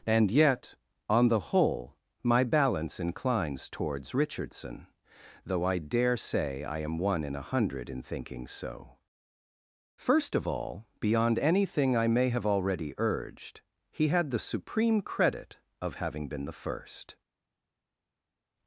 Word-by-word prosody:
And 110 -2 +4
yet, 140 0 +4 0.3
on 120 +3 +6
the 110 -8 +1
whole, - - +2 0.3
my 120 +1 +5
balance 125 - +1
inclines 85 - -2
towards 70 -3 -5
Richardson, 130 - -3 0.6
though 90 -2 -1
I 90 0 +2
dare 120 +10 +1
say 70 -9 -2
I 75 +1 -4
am 80 +1 -3
one 95 -2 0
in 70 -1 -4
a 70 - -5
hundred 65 -1 -2
in 65 -1 -6
thinking - - -8
so. - - -9 1.0
First - - +2
of - - 0
all, 110 +2 -5
beyond 115 +1 +3
anything 150 -6 +3
I 115 0 +3
may 125 +2 +4
have 120 -3 -2
already 95 -6 0
urged, - - -3 0.3
he 155 - +1
had 160 -3 +2
the 120 - 0
supreme 220 -2 +1
credit - - 0 0.2
of - - -4
having 75 -1 -4
been 70 -2 -6
the - - -8
first. - - -9
105 Hz, 140 wpm, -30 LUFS, 75-125 Hz, 1.0 s, on